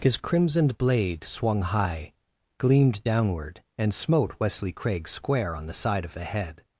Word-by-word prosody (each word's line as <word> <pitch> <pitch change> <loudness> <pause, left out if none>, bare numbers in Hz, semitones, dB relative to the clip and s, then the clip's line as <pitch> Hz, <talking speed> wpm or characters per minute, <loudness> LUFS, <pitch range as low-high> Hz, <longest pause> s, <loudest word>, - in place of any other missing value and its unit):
His 130 -3 +4
crimsoned 165 -7 +2
blade 105 -11 +1
swung 110 -5 -1
high, 90 -4 -2 0.4
gleamed 130 -4 +4
downward, 105 -10 -1
and 105 -2 0
smote 155 +5 +2
Wesley 100 -3 0
Craig 85 -2 -4
square 115 - -1
on 80 0 -10
the 80 - -9
side 100 -3 +1
of 85 - -12
the 85 - -9
head. 85 -5 -6
105 Hz, 160 wpm, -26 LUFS, 85-125 Hz, 0.4 s, His